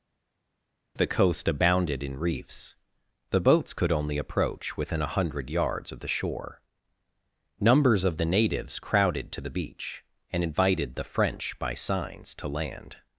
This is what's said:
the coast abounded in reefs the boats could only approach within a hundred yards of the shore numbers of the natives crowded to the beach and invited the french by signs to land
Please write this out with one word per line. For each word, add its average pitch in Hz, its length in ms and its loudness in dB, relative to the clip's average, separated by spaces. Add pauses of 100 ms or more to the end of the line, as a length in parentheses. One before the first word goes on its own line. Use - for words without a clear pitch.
(960)
the 90 100 4
coast 92 400 2
abounded 82 560 2
in 67 140 -6
reefs 73 580 -4 (560)
the 95 100 2
boats 139 320 4
could 85 200 0
only 76 240 0
approach - 600 -4
within 78 260 -2
a 76 40 0
hundred 73 440 -2
yards 78 420 -2
of 62 80 -12
the 78 80 -8
shore - 540 -6 (1000)
numbers 117 420 6
of 85 140 2
the 82 80 0
natives 87 540 2
crowded 85 540 0
to - 80 -6
the 69 80 -6
beach - 560 -6 (260)
and 87 120 0
invited 80 520 2
the - 80 -4
french - 560 -2
by 62 140 -4
signs 92 640 -4
to - 120 -8
land 71 500 -6 (220)